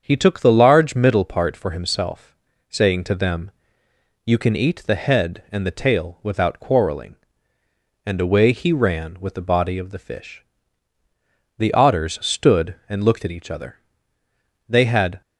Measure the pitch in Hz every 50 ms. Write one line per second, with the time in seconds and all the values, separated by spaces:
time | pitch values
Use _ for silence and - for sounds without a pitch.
0 | _ - 143 135 - 123 - - - 123 113 113 120 131 143 160 160 143 - 123
1 | 120 131 113 104 95 - - 92 87 78 - - - 98 82 85 90 - - -
2 | 90 87 82 - _ _ _ _ _ _ _ _ _ _ - - 110 98 92 90
3 | 85 - 101 95 98 92 87 82 85 98 _ _ _ _ _ _ _ _ _ _
4 | _ _ _ _ _ 113 117 113 - 120 107 85 117 156 175 - - - 107 -
5 | - 139 135 117 87 85 85 - _ _ - 101 95 90 - - - 135 120 87
6 | 80 85 - _ - 107 101 - 90 85 - _ - - 139 127 104 82 73 71
7 | 55 50 - _ _ _ _ _ _ _ _ _ _ _ _ _ _ _ _ _
8 | _ 104 98 90 90 90 98 104 107 120 120 - - 175 170 139 120 95 85 80
9 | 80 80 87 90 92 98 _ 92 87 90 90 87 87 90 92 92 92 95 95 101
10 | _ - - - - - - - _ _ _ _ _ _ _ _ _ _ _ _
11 | _ _ _ _ _ _ _ _ _ _ _ - 110 107 - - 135 143 113 82
12 | 78 78 - - - - - - - 143 104 85 80 87 90 _ _ _ 104 98
13 | 101 113 113 - - 95 85 85 - - 82 78 64 62 - _ _ _ _ _
14 | _ _ _ _ _ _ _ _ _ _ _ _ _ _ 110 120 127 117 120 110
15 | 95 90 90 - _ _ _